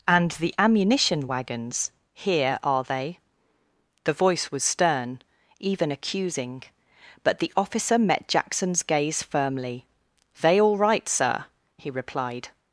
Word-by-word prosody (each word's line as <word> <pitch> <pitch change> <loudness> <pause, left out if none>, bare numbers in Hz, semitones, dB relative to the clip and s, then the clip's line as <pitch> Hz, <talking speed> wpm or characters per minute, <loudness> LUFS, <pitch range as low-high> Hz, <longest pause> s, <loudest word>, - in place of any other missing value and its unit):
"And 175 -1 +5
the 165 +2 -3
ammunition 200 - +4
wagons, 125 -2 -4 0.2
here 155 -10 0
are 135 -2 +1
they?" 135 +5 -5 0.9
The 160 - +2
voice 180 +1 +1
was 140 -2 -4
stern, 130 -9 +1 0.4
even 190 -5 -1
accusing, 140 -5 -5 0.6
but - - +2
the 170 - -3
officer 225 +4 +1
met 220 - +2
Jackson's 180 -3 +1
gaze 155 0 0
firmly. 130 -3 -4 0.5
"They 170 +5 +6
all 210 -1 +5
right, 210 +2 +2
sir," - - +1 0.3
he 145 - -9
replied. 125 -1 -6
155 Hz, 125 wpm, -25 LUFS, 130-190 Hz, 0.9 s, They